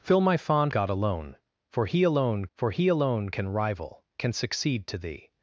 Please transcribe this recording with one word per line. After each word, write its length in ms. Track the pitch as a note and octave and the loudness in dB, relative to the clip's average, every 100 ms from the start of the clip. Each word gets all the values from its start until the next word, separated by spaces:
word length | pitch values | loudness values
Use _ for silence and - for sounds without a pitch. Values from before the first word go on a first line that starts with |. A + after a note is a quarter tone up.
Fill 180 | - F#3+ | 4 4
my 160 | F#3+ | 4
fond 380 | F3 - D3+ D3 | 2 2 2 2
God 180 | A2 G2 | 0 0
alone, 480 | G2 G#2 F2 D2 - _ _ _ | 0 0 -2 -8 -16 _ _ _
for 140 | - | -2
He 200 | G#2 F3 | 0 2
Alone 420 | F3+ C#3+ B2+ G#2+ F#2+ | 2 2 0 0 -4
for 140 | - A#2 | -2 -2
He 200 | G2+ F3+ | 2 2
Alone 420 | D#3+ C#3 A#2 G2 | 2 2 0 -2
can 180 | - F#2+ | -4 -2
rival, 560 | G#2 G#2+ F#2 D#2 - _ - | -2 -2 -4 -8 -12 _ -4
can 160 | B2 | -4
succeed 540 | - A#2+ - D3+ A#2+ - | -2 -6 -4 -2 -2 -4
to 100 | F#2 | -8
thee. 320 | E2 C#2+ - _ | -8 -10 -16 _